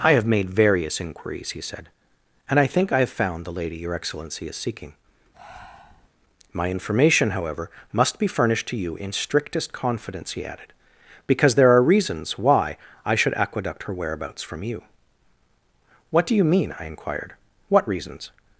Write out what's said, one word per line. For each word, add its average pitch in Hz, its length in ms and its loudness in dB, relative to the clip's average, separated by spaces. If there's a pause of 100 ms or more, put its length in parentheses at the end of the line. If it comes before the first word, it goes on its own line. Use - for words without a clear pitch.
"I 160 100 6
have 113 120 4
made 104 240 2
various 95 500 2
inquiries," 80 520 -8
he 82 100 -12
said, - 280 -14 (600)
"and 139 100 4
I 139 60 6
think 185 260 0
I 131 100 2
have 123 80 2
found 87 360 -4
the 87 60 -8
lady 82 260 -6
your 85 160 -6
Excellency 82 540 -8
is 76 100 -12
seeking. 78 380 -8 (1600)
My 87 200 -2
information, 110 580 2
however, 85 400 -6 (220)
must 120 260 0
be 208 80 0
furnished 113 420 0
to - 80 -6
you 85 200 -4
in 98 160 -8
strictest - 600 -2
confidence," 107 600 -6
he 78 120 -8
added, - 280 -14 (560)
"because 135 260 4
there 131 160 8
are 123 140 8
reasons 101 560 2
why 101 400 2 (260)
I 110 100 0
should 120 200 0
aqueduct 95 480 -4
her 101 100 -8
whereabouts 78 480 -6
from 80 220 -10
you." 113 220 -8 (1200)
"What 170 160 2
do 233 100 0
you 202 100 4
mean?" 156 340 2
I 80 80 -10
inquired. - 480 -8 (340)
"What 196 180 4
reasons?" 78 440 -6 (280)